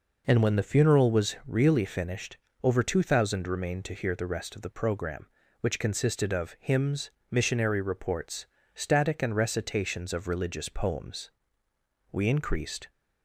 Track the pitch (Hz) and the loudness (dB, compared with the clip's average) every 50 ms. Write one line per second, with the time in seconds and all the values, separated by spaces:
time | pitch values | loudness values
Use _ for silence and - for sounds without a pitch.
0 | _ _ _ _ _ - 123 113 110 107 107 101 - - - 139 151 156 147 139 | _ _ _ _ _ 4 4 6 6 4 2 2 0 4 4 6 8 8 8 8
1 | 127 120 110 110 104 - - - - 131 - 110 131 156 160 127 95 - - 95 | 6 6 4 4 2 2 -4 -10 -12 -4 0 4 4 4 4 4 0 -2 -4 -6
2 | 87 87 92 95 - - - _ _ _ _ _ - 127 120 123 117 - - 185 | -4 -4 -6 -8 -10 -14 -16 _ _ _ _ _ 0 2 2 2 0 2 0 0
3 | 175 - 147 123 110 104 104 95 87 90 90 90 92 87 90 92 92 - 92 - | 2 4 2 2 2 2 0 -4 -2 -4 -4 -4 -4 -4 -6 -6 -8 -10 -10 -4
4 | - 95 90 - 90 90 87 82 - - - 101 - 90 _ - - 113 104 98 | -2 -2 -2 -2 -4 -4 -4 -6 -6 -10 -14 -12 -12 -12 _ -2 -2 -2 -2 -2
5 | - 80 73 - - _ _ _ _ _ _ _ - 117 - - - 110 98 - | -4 -8 -8 -10 -14 _ _ _ _ _ _ _ -2 -2 -2 0 -2 -2 -2 0
6 | - 117 - - 104 95 98 90 85 - - _ _ - 135 131 139 143 143 143 | -2 -2 0 -2 -2 -2 0 -2 -4 -6 -10 _ _ 0 0 2 2 0 -2 -4
7 | - - _ _ _ _ 117 120 117 - 127 120 113 107 104 101 95 98 92 - | -6 -12 _ _ _ _ 0 0 0 2 0 0 2 2 0 0 0 -2 -4 -4
8 | - - 90 82 - - - - - _ _ _ _ _ _ - - - 151 147 | -2 -4 -4 -4 -4 -10 -12 -12 -12 _ _ _ _ _ _ -12 0 2 2 4
9 | 147 - 151 - 135 120 107 107 113 113 - 117 104 - - 107 95 - - 87 | 4 2 0 -2 -2 -2 0 0 0 0 0 -4 -4 -2 -2 -2 -2 -2 -6 -8
10 | 87 87 - 85 95 90 87 87 92 87 - 80 - - _ - - 95 80 67 | -6 -6 -6 -6 -2 -2 -2 -2 -2 -4 -4 -6 -8 -8 _ -2 -2 -2 -2 -4
11 | - - - - - - _ _ _ _ _ _ _ _ _ _ _ _ _ _ | -8 -10 -12 -14 -14 -16 _ _ _ _ _ _ _ _ _ _ _ _ _ _
12 | _ _ - - 101 107 139 151 - - - 80 73 - - - - - _ _ | _ _ -4 0 0 2 2 0 0 -2 -2 -2 -2 -8 -10 -12 -14 -18 _ _
13 | _ _ _ _ | _ _ _ _